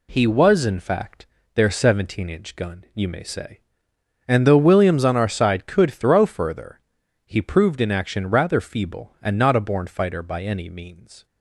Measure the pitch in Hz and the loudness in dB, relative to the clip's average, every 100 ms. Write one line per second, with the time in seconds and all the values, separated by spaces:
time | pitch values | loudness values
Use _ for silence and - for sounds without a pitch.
0 | _ 131 117 113 180 202 120 95 - 92 | _ -2 0 4 4 4 0 -6 -6 -8
1 | - _ - _ _ - 107 - 123 101 | -8 _ -20 _ _ 0 0 2 2 2
2 | 92 - 87 82 - - 90 87 _ 107 | -4 -8 -10 -10 -14 -12 -12 -12 _ -6
3 | 95 - - - - - _ _ _ _ | -6 -6 -12 -12 -14 -20 _ _ _ _
4 | _ _ - 123 127 147 151 196 196 151 | _ _ 0 2 6 6 6 6 6 4
5 | 127 123 113 - 107 98 - - 170 - | 2 2 -2 2 0 0 -2 0 0 0
6 | 120 180 220 - 82 80 - - _ _ | 2 2 2 -2 -6 -6 -14 -20 _ _
7 | _ _ _ 113 - 185 202 135 110 98 | _ _ _ -6 0 0 0 0 -2 -2
8 | 92 104 92 117 170 143 - 117 90 - | -4 -8 -2 0 0 -2 -4 -6 -6 -8
9 | - _ 107 101 131 120 104 98 90 - | -16 _ -6 0 2 0 -2 -6 -6 -6
10 | 90 85 85 87 98 98 87 87 87 85 | -6 -6 -8 -8 -6 -8 -8 -14 -16 -20
11 | _ - _ _ | _ -20 _ _